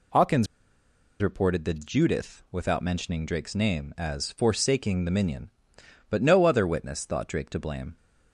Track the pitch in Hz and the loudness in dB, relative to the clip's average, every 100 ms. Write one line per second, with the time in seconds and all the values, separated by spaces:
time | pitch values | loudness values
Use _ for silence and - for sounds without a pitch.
0 | _ 139 180 147 107 _ _ _ _ _ | _ 2 4 4 2 _ _ _ _ _
1 | _ _ 101 - 95 87 78 78 76 - | _ _ -4 2 2 2 -2 -6 -2 2
2 | 160 82 - - _ 90 95 85 87 87 | 2 0 -4 -18 _ -4 -2 -2 0 -4
3 | - 85 80 82 - 98 110 80 71 - | -4 -6 -2 -4 -4 -2 0 -2 -6 -8
4 | 82 71 - - 117 101 - 135 110 90 | -6 -6 -8 0 0 2 0 0 0 -2
5 | 87 95 92 65 - _ _ - - - | 0 0 0 -4 -12 _ _ -20 -20 -20
6 | _ 104 131 185 170 120 90 78 65 71 | _ 0 4 6 6 4 0 -2 -4 -10
7 | - 73 - 82 69 85 78 69 73 - | -6 -6 -4 -6 -6 -6 -6 -8 -10 -14
8 | _ _ _ | _ _ _